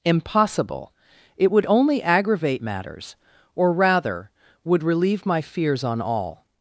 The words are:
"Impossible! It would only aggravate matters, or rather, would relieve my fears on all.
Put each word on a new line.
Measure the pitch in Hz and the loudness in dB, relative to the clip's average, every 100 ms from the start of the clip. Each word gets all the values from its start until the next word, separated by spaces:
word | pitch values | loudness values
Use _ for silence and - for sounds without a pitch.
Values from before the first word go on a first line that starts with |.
"Impossible! | 170 165 - 214 214 - 113 67 - _ _ _ _ - | 2 0 0 0 0 -2 -6 -8 -14 _ _ _ _ 0
It | 185 | 2
would | 208 | 4
only | 185 220 285 285 | 4 2 4 0
aggravate | 170 175 202 202 156 131 | 2 0 2 0 0 -2
matters, | 113 95 90 85 - - _ _ _ | -4 -6 -8 -14 -18 -20 _ _ _
or | - 180 | 0 0
rather, | 175 190 185 117 87 101 _ _ _ | 4 2 2 0 -6 -10 _ _ _
would | 165 175 | -2 0
relieve | 160 170 185 208 | 2 0 0 0
my | 190 165 | -2 -2
fears | - - 156 135 | -4 -4 -2 0
on | 127 117 | -2 -4
all. | 104 113 90 78 _ _ | -4 -4 -6 -12 _ _